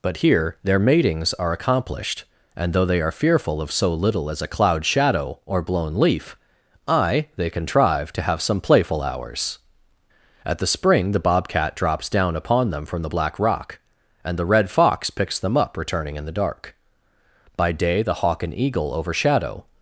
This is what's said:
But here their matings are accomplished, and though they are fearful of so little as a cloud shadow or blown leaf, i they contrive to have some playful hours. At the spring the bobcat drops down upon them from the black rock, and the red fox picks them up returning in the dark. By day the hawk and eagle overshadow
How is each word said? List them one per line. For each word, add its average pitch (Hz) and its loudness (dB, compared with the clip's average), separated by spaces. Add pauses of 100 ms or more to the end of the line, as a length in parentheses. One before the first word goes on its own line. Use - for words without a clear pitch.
But 92 -4
here 98 2
their 95 2
matings 104 2
are 85 -2
accomplished, - -4 (320)
and 87 -2
though 92 4
they 87 2
are 80 0
fearful 143 0
of 73 -6
so 90 2
little 85 0
as 78 -6
a 78 -6
cloud 85 0
shadow 95 0
or 92 0
blown 82 -2
leaf, 139 0 (500)
i 139 0
they 85 -2
contrive 82 0
to - -4
have 87 0
some 98 0
playful 85 4
hours. 62 -6 (880)
At 80 -2
the 95 0
spring 113 2
the 95 2
bobcat 87 0
drops 78 -2
down 92 0
upon 117 0
them 78 -4
from 85 -6
the 78 -4
black 78 -2
rock, - -2 (440)
and 87 -4
the 87 -2
red 101 4
fox - 2
picks - -4
them 104 0
up - -2
returning 76 -4
in 73 -6
the 82 -8
dark. 95 -4 (800)
By 87 2
day 87 0
the 90 -2
hawk 85 0
and 80 -6
eagle 95 -2
overshadow 82 -2 (160)